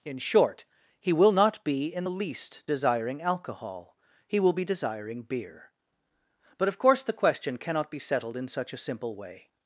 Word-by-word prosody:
In 145 -4 -9
short, 130 - +3 0.3
he 180 - +1
will 190 +6 +8
not 215 +2 +4
be 145 +2 -2
in 180 0 -4
the 185 - -3
least 190 +1 -5
desiring 130 -2 0
alcohol; 130 - -6 0.3
he 205 - +1
will 185 -2 +5
be 185 0 -3
desiring 115 - -4
beer. 120 0 -9 0.9
But, 195 +1 +2
of 195 - -7
course, 265 0 +6
the 225 - -3
question 135 -10 +1
cannot 155 +2 -3
be 150 - -8
settled 115 -2 -2
in 130 +1 -6
such 130 0 -4
a - - -9
simple 115 -2 -4
way. 100 - -15
150 Hz, 180 wpm, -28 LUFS, 125-185 Hz, 0.9 s, will